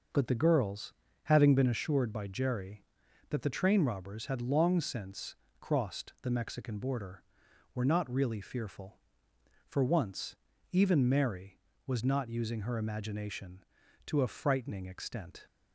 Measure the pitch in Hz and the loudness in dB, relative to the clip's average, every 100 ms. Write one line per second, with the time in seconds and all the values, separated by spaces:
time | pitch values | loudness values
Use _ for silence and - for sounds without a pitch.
0 | _ 143 120 117 160 160 101 101 - _ | _ -2 0 2 4 4 2 -6 -12 _
1 | _ _ - 151 143 135 127 117 - 143 | _ _ 4 6 8 8 4 0 0 0
2 | 120 107 101 95 131 113 95 104 _ _ | 0 -4 -6 -2 -2 -2 -6 -12 _ _
3 | _ _ _ 143 143 - 185 208 143 98 | _ _ _ -2 -2 0 2 4 2 0
4 | 95 107 - 131 120 143 170 180 - 117 | -6 -10 -6 -4 0 2 4 2 0 -6
5 | 95 110 - - _ _ - 147 101 - | -8 -12 -14 -16 _ _ -2 0 0 -8
6 | - _ 127 123 117 - 113 104 127 123 | -14 _ -2 -2 -2 -8 -8 -6 -4 -6
7 | 95 92 _ _ _ _ _ 123 127 170 | -6 -14 _ _ _ _ _ -2 2 2
8 | 151 127 131 110 - 127 107 - 95 _ | 0 0 0 -2 -4 -6 -6 -10 -16 _
9 | _ _ _ _ _ _ _ 143 131 165 | _ _ _ _ _ _ _ 0 2 2
10 | 101 - - - _ _ _ 180 190 165 | 0 -6 -12 -14 _ _ _ 2 4 4
11 | 123 139 131 92 95 _ _ _ - 123 | 4 4 2 -2 -12 _ _ _ -4 -2
12 | 123 139 117 117 113 113 104 117 110 107 | 0 0 -2 -4 -2 -2 -2 -2 -2 -4
13 | 107 104 104 - 92 92 _ _ _ _ | -4 -6 -6 -8 -12 -16 _ _ _ _
14 | - 147 123 - 147 135 123 98 92 90 | -2 0 0 -2 0 0 -2 -6 -8 -10
15 | - 117 87 - - _ _ | -10 -10 -10 -16 -20 _ _